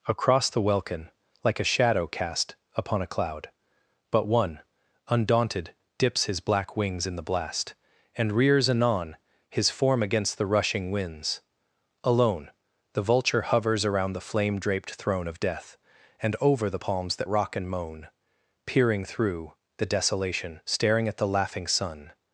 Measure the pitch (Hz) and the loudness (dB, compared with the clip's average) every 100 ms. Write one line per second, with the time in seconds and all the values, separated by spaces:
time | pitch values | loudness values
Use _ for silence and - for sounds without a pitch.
0 | - 110 - 131 - 123 101 101 - 85 | -4 0 4 4 2 0 2 0 -2 -8
1 | 82 _ _ _ 120 - 98 - 120 101 | -8 _ _ _ -2 0 -2 2 4 2
2 | 85 - 85 80 - - _ - - 104 | -2 -4 -4 -4 -6 -10 _ -8 -2 -2
3 | 90 - 82 78 - _ _ _ _ _ | -2 -4 -4 -6 -12 _ _ _ _ _
4 | _ 113 101 117 95 76 _ _ _ _ | _ 0 4 2 2 -4 _ _ _ _
5 | - 120 110 117 117 95 85 _ _ _ | 0 0 4 2 2 -4 -8 _ _ _
6 | 127 - - 90 - 101 95 110 101 90 | 0 2 -2 -4 0 0 0 -2 -2 -2
7 | 90 87 80 90 80 - - - _ _ | -6 -6 -2 -2 -2 -6 -8 -12 _ _
8 | _ - 110 107 139 143 127 120 120 101 | _ -2 0 2 4 4 4 4 4 2
9 | 82 78 _ _ _ - 104 - 131 131 | -4 -12 _ _ _ -2 -2 2 2 2
10 | 104 107 98 - 101 104 - 101 90 101 | 2 0 0 -2 2 2 2 -4 -2 -4
11 | 90 78 78 - _ _ _ _ _ _ | -4 -6 -8 -8 _ _ _ _ _ _
12 | 127 120 120 85 73 _ _ _ _ - | 2 4 4 2 -8 _ _ _ _ -4
13 | 101 123 - 117 - 120 110 110 104 98 | 2 2 4 -2 2 2 2 0 0 0
14 | 95 92 - 107 104 101 101 95 - - | -2 -4 -4 0 0 0 -2 -2 -4 -6
15 | - 95 85 82 95 82 - - _ _ | -2 -2 -4 -2 -4 -4 -12 -20 _ _
16 | _ _ 110 - 143 135 104 92 - 92 | _ _ -4 2 2 2 -2 -2 -4 -4
17 | 90 - 92 104 98 107 92 92 82 78 | -4 -6 -2 0 0 -4 -4 -6 -6 -10
18 | 78 _ _ _ _ _ - 135 120 104 | -16 _ _ _ _ _ -2 2 4 2
19 | 92 - 107 85 78 _ _ - 101 98 | -4 -2 -2 -2 -8 _ _ -6 -2 0
20 | - 98 95 - 87 80 - - 110 113 | 0 -2 -2 -4 -8 -12 -8 0 2 2
21 | 113 - 104 98 95 - 87 - 92 78 | 0 0 0 0 -2 -4 -4 -2 -2 -8
22 | 76 _ _ | -16 _ _